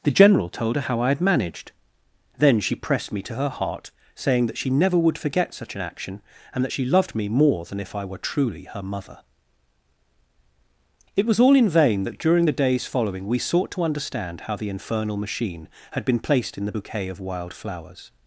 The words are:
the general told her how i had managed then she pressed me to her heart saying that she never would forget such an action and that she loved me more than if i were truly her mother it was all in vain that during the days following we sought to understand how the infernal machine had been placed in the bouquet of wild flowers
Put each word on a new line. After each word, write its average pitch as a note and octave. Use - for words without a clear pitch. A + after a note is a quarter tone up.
the D3
general D3+
told A#2
her C#3+
how B2
i B2
had C#3+
managed C#3+
then C3+
she -
pressed -
me G2+
to -
her C#3
heart F2+
saying B2
that A2+
she -
never E3+
would E3
forget E3
such -
an G2
action F#2+
and B2+
that -
she C3+
loved F3
me G#2+
more A2+
than G2
if G2
i G2+
were F#2
truly A#2+
her -
mother G2
it G#3+
was A3
all C4+
in B3
vain C3
that G2+
during E3+
the E3
days C3
following G2
we A#2
sought -
to F3+
understand A#2
how G#2
the G#2
infernal G#2
machine G2
had A#2+
been A#2+
placed -
in G2+
the G#2
bouquet G2+
of F#2
wild F2+
flowers E2+